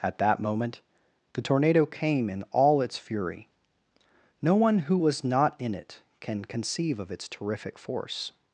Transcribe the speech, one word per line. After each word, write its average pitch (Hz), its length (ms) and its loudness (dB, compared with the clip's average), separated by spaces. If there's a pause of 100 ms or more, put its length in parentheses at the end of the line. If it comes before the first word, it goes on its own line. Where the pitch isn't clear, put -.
At 92 140 -4
that 104 220 2
moment 110 420 -2 (520)
the - 80 -4
tornado 151 440 4
came 147 440 0
in 98 220 -6
all 143 300 4
its 120 160 -4
fury. 98 520 -6 (920)
No 165 140 4
one 220 240 4
who 165 180 0
was 156 280 2
not 131 360 2
in 117 140 -4
it - 260 -12 (220)
can 104 240 -6
conceive 123 540 -4
of 95 120 -8
its - 160 -10
terrific 101 500 -8
force. - 540 -8 (220)